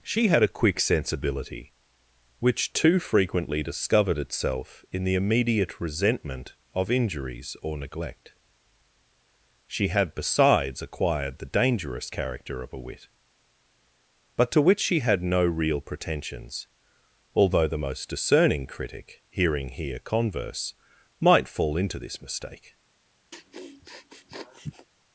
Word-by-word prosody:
She 225 0 +1
had 165 - +6
a - - +7
quick - - +1
sensibility, 65 -3 -1 0.7
which 125 0 +1
too 170 +3 +5
frequently 85 - +1
discovered 95 +3 +2
itself 65 -2 -4
in 95 0 -4
the 95 0 +1
immediate 110 0 +1
resentment 80 - -2 0.2
of 95 +3 -1
injuries 75 - -2
or 80 -1 -5
neglect. 70 - -10 1.3
She - - -1
had, - - +1
besides, 65 -1 +3
acquired 70 -7 -2
the - - -9
dangerous 90 - 0
character 65 0 -6
of 60 - -13
a - - -8
wit; 65 0 -13 1.3
but 125 0 +3
to 150 - +6
which 195 +6 +5
she 170 -4 +2
had 105 -8 +2
no 90 0 +2
real 80 -4 0
pretensions, 75 +1 -7 0.7
although 85 -5 +4
the 75 - -4
most 70 -3 -5
discerning 70 -3 +3
critic, - - -11
hearing 75 -7 0
here 65 -1 -7
converse, 110 -1 -3 0.5
might - - +7
fall 75 +1 -1
into 95 +2 -2
this - - -9
mistake. - - -9
85 Hz, 115 wpm, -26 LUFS, 70-110 Hz, 1.3 s, a